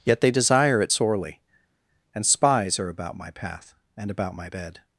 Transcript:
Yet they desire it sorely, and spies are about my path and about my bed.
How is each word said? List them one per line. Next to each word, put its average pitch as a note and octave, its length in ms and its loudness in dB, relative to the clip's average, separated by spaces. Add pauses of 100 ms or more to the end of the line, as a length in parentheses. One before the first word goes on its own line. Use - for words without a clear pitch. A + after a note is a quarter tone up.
Yet A#2+ 180 2
they B2+ 100 4
desire C3 500 4
it F#2 120 0
sorely, G2 500 -2 (720)
and G#2+ 100 -6
spies A#2 540 2
are F#2 100 -4
about F2 280 -10
my F2 140 -14
path - 440 -14 (220)
and G#2 140 -8
about F#2+ 260 -6
my F2 120 -12
bed. F2 340 -12 (180)